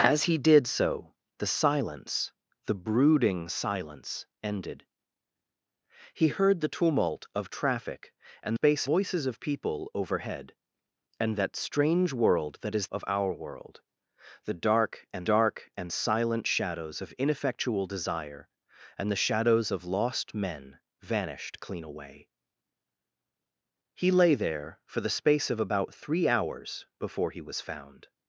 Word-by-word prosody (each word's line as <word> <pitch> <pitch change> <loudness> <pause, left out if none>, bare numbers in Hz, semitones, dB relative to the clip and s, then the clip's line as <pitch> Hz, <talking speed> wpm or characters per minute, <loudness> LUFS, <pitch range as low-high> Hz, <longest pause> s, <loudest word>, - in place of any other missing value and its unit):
As 150 -1 +6
he 165 +1 +3
did 150 -1 +8
so, - - -1 0.2
the - - -3
silence 140 - 0 0.3
the - - +1
brooding 110 - +3
silence 85 -6 -4 0.2
ended; 105 -4 -6 1.3
he 160 - +4
heard 195 +2 +3
the 155 - -1
tumult 165 -5 +1
of - - -4
traffic - - -3 0.3
and 115 +1 -2
space 145 +2 +3
voices 175 -2 +1
of 120 -2 -4
people 140 - -4
overhead, - - -4 0.6
and 110 -1 0
that 100 -2 -1
strange 160 +2 +2
world 85 - +2
that 105 0 -5
is 100 -3 0
of 100 - -5
our 100 -1 0
world - - -12 0.6
the 85 - -4
dark 110 0 +2
and 90 +1 -7
dark 110 +2 +2
and 90 -2 -6
silent 115 +4 +1
shadows 85 -4 -1
of - - -12
ineffectual 130 -7 0
desire 85 -6 -5 0.5
and 105 +1 -2
the 100 - +2
shadows 115 0 +3
of 95 -4 -3
lost 105 +8 -1
men 80 -10 -6 0.2
vanished - - -4
clean 85 - -8
away. 75 -2 -14 1.6
He 180 - +1
lay 180 -3 +7
there 80 - -3
for - - -3
the - - 0
space 150 -3 +3
of 120 - -2
about 100 -2 0
three 165 +4 0
hours 120 -3 -1
before - - -3
he - - -11
was - - -6
found. 70 -3 -11
110 Hz, 135 wpm, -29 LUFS, 90-145 Hz, 1.6 s, did